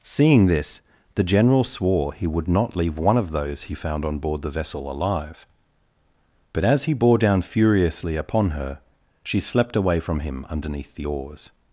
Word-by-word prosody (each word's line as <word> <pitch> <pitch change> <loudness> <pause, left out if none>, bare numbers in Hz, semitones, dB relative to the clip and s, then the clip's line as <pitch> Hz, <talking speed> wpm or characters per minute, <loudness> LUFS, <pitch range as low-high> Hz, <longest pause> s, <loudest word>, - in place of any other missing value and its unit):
Seeing 140 -9 +6
this 80 -5 0 0.3
the - - +2
general 115 +8 +4
swore 90 - 0
he 85 - -5
would 80 0 -3
not 95 +6 +1
leave 85 -3 -2
one 100 +9 +3
of 100 -9 -1
those 75 -2 -5
he - - -10
found 75 0 -5
on 75 -1 -4
board 75 0 -4
the - - -5
vessel 70 - -5
alive, 80 +1 -4 1.1
but - - -2
as 140 +2 +4
he 160 - 0
bore 120 -3 +5
down 100 -5 +3
furiously 90 -6 +1
upon 95 +6 -1
her 70 -1 -8 0.4
she - - -1
slept 120 -1 +1
away 90 -5 +2
from 80 -2 -4
him 65 -4 -8
underneath 75 -2 -7
the 75 - -7
oars. 75 0 -8
85 Hz, 180 wpm, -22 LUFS, 75-105 Hz, 1.1 s, Seeing